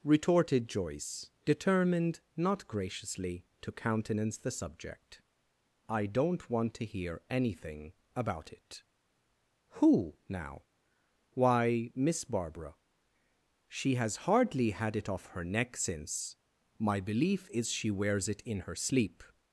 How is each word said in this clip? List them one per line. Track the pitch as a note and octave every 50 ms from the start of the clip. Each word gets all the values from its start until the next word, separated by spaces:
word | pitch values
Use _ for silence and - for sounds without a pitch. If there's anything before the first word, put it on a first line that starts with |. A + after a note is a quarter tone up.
| -
retorted | D3 D3+ D3+ - - F3 F3 D#3+ - C#3 B2+ A#2
Joyce, | - - G#2+ F2+ D#2+ D2 D2 - - - - - - _ _ _
determined | - D3 - - F#3+ F#3+ F#3 F3+ F3+ F3 E3+ E3+ E3+ D#3+ - _ _ _
not | D#3+ E3+ F#3+ G3+ F#3+ -
graciously | - - G#2 F#2+ F#2+ - - - - - - F#2 F2+ F2+ F#2 _ _ _ _
to | - -
countenance | - - - A#2 A2 A2 A2 - A2 G#2 A2 A2+ G#2+
the | - - B2+
subject. | - - - D#2+ D#2+ - - D#2+ D#2 - _ _ - - _ _ _ _ _ _ _ _ _ _ _ _ _
"I | - A2 A2 G#2
don't | G#2 G2+ B2+ D3 F3 F3+ E3+ - -
want | A#2 A2+ A2+ A2+ -
to | - A#2
hear | G#2 - F#2+ F2+ E2+ E2 - _ _
anything | - B2+ B2+ A#2 F2+ - - E2 D2+ D2+ D2+ D#2 - _ _ _ _
about | C3+ A2+ G#2+ F#2 D#2+ D2+ -
it." | - _ _ _ - - _ _ _ _ _ _ _ _ _ _ _ _ _ _ _ _ _ _ - -
"'Who,' | D4 D#4+ C#4 D3+ F#2+ D#2 - _ _
now! | - G2 F2+ D#2 C#2 C2+ - _ _ _ _ _ _ _ _ _ _ _ _ _ _ _
Why, | B2+ B2+ B2+ B2 A#2+ A#2 A#2 A#2+ A#2 A#2 A#2+ -
Miss | C3 C3+ C3+ - - -
Barbara. | - A#2 G2 F2 D#2+ D#2+ E2+ D#2+ C#2+ - _ _ _ _ _ _ _ _ _ _ _ _ _ _ _ _ _ _
She | _ - - - C#3 C3
has | A#2+ A#2 A2 - - -
hardly | E3+ G3+ A#3+ B3+ - - B2+ A#2+ A2
had | G2 - A2 A2 G#2+
it | G#2+ -
off | - G2 F2+ -
her | - - F#2+ E2+
neck | F2 G2 A2+ B2 B2 -
since, | - - - F2 D2+ D2+ - - - - - - _ _ _ _ _ _ _ _
my | _ A2 G#2+ G#2 G2+
belief | F#2 G2 G#2 A#2 D3+ F#3+ G3+ F#3 - -
is | - A#2 A#2 -
she | - - - A2
wears | G2+ F#2+ G2+ G#2 G2+ G2+ F2+
it | G#2+ G2+ -
in | _ B2 G#2+ F#2+
her | - - E2+
sleep." | - - - C3+ C3 G#2+ F#2 - _ - - _ _ _ _